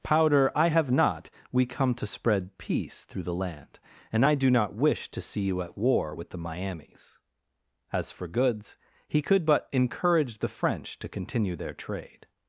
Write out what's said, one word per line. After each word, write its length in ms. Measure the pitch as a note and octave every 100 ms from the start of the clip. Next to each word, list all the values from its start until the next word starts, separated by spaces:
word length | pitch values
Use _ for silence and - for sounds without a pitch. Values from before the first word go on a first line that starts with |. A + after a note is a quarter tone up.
"Powder, 480 | - D#3 D#3 C#3+ C3+
I 140 | - E3
have 240 | D#3+ C#3+
not; 360 | C3+ C3+ D#2+ - - -
we 140 | B2
come 280 | B2+ - C3
to 120 | A#2 G#2
spread 500 | - A#2+ G2+ F#2 -
peace 460 | - D3 E2+ -
through 200 | - G2
the 120 | F2
land, 460 | F2 F#2 D2+ C2 - _ - -
and 120 | A2
I 120 | C3+
do 160 | D3 C3
not 240 | B2 G#2
wish 340 | G#2 D3 A#2 -
to 140 | -
see 180 | - G#2+
you 220 | G2 F#2
at 140 | F2 -
war 380 | A#2+ A#2 D#2
with 180 | D2 -
the 80 | F2
Miamis." 840 | E2 E2 F#2+ E2+ - - - - _ _ _ _ _ _ _
As 180 | F#2 F2
for 160 | - F2
goods, 500 | G2 C3 G#2+ - - _ _ _
he 160 | D3+
could 220 | - F#3+
but 240 | D#3 D3 -
encourage 680 | C3 B2 - F3 E3+ C3+ A2
the 100 | A#2+
French 500 | - E3 F#2 - -
to 100 | G#2
continue 460 | G#2 F#2+ A#2+ G2+
their 200 | E2+ D#2
trade. 520 | D2+ - G2 - - - _